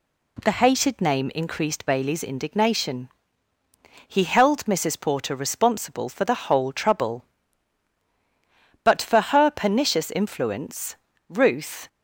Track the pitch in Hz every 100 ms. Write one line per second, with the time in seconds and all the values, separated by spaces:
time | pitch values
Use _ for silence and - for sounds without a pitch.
0 | _ _ _ - - - 247 262 277 233
1 | 165 135 135 - 165 - 151 - - 135
2 | 135 156 - 135 156 202 226 214 - 127
3 | 127 _ _ _ _ _ _ _ _ -
4 | _ 202 180 226 269 285 - 185 160 -
5 | 156 139 - 131 135 - 233 220 - 123
6 | 120 - 196 240 - 139 131 - 214 208
7 | 113 117 _ _ _ _ _ _ _ _
8 | _ _ _ _ _ _ _ _ - 190
9 | - 220 - 285 294 - 202 214 294 160
10 | - 175 208 - 120 101 160 - - -
11 | _ _ _ 185 254 131 - - - _